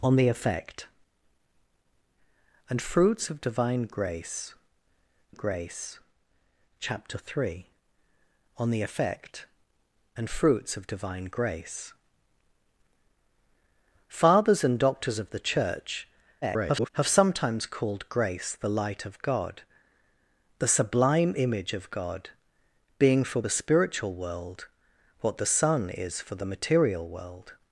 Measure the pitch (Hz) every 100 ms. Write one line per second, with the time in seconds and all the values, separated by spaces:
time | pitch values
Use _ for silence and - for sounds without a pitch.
0 | 131 131 123 117 120 82 - - - _
1 | _ _ _ _ _ _ _ _ _ _
2 | _ _ _ _ _ _ _ 123 - 175
3 | 190 226 - 151 127 110 120 123 113 -
4 | 95 82 - - - - _ _ _ _
5 | _ _ _ - 104 90 85 - - -
6 | _ _ _ _ _ _ _ _ - 110
7 | - - - 147 113 85 - _ _ _
8 | _ _ _ _ _ - 117 113 101 -
9 | 110 90 - - - _ _ _ _ _
10 | _ - 113 - 160 113 - - 95 98
11 | 95 92 92 - 120 80 - - - _
12 | _ _ _ _ _ _ _ _ _ _
13 | _ _ _ _ _ _ _ _ _ _
14 | _ - 165 196 214 202 139 120 135 135
15 | - 107 101 104 - 151 98 - - -
16 | - _ _ _ 117 113 92 147 117 -
17 | 143 - 196 175 131 113 - - 113 101
18 | - 120 107 90 - - 107 107 104 101
19 | 98 - - 123 85 - - _ _ _
20 | _ _ _ _ _ _ 120 - 110 120
21 | 127 156 170 185 127 107 87 101 - 104
22 | 90 90 - _ _ _ _ _ _ _
23 | 135 131 127 127 107 - - 160 185 -
24 | 104 90 87 87 87 92 - _ _ _
25 | _ _ 113 - 104 - 156 156 92 95
26 | 90 - - 98 98 95 - 160 139 90
27 | 85 87 90 90 - - _